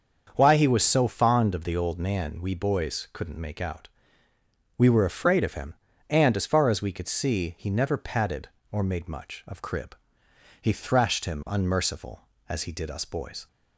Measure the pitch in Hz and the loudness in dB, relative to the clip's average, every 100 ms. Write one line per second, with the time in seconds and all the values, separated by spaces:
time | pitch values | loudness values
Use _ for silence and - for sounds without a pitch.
0 | _ _ - - 139 156 147 117 - 135 | _ _ -10 4 6 6 4 4 4 2
1 | 123 - 117 120 107 90 85 85 87 85 | 0 2 4 4 2 0 -2 -2 -2 -2
2 | 92 101 76 78 92 87 101 95 76 - | -4 -2 -4 -6 -6 -4 -2 -2 -2 -6
3 | - - 82 76 78 76 87 76 - _ | -10 -10 -10 -8 -10 -6 -8 -8 -16 _
4 | _ _ _ _ _ _ _ - 123 113 | _ _ _ _ _ _ _ 4 6 6
5 | 92 - 175 185 95 - 71 - _ _ | 2 2 2 2 0 -6 -12 -14 _ _
6 | _ 151 143 104 - 156 139 104 101 90 | _ 4 4 2 2 4 4 2 -2 -4
7 | 87 - 139 104 85 - 104 101 135 147 | -4 -2 0 0 -2 -6 -2 0 0 -2
8 | - 117 104 71 - _ _ 104 95 90 | -2 -2 -2 -4 -10 _ _ -2 -2 -2
9 | 82 73 - - - - - 82 - - | -4 -12 -12 -18 -14 -12 -6 -6 -8 -18
10 | _ _ _ _ _ _ 113 104 - 127 | _ _ _ _ _ _ -4 -4 0 2
11 | 110 - - 76 - 101 92 92 - - | 2 -2 -4 -8 -4 -2 0 0 -2 -6
12 | - - _ _ _ 82 - 80 78 71 | -14 -18 _ _ _ -8 -8 -8 -8 -8
13 | - 87 65 - - _ _ | -8 -8 -10 -14 -18 _ _